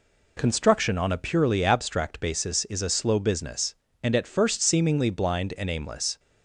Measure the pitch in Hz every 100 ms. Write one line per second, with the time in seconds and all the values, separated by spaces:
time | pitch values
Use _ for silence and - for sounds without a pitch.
0 | _ _ _ - 123 - 220 214 - 90
1 | 95 90 - 170 143 101 90 123 - 90
2 | 78 - 87 80 95 82 - 95 95 -
3 | 117 107 101 87 71 62 - _ _ _
4 | 120 117 - - 220 - - 165 165 147
5 | 120 95 92 87 95 - 95 82 71 58
6 | - - _ _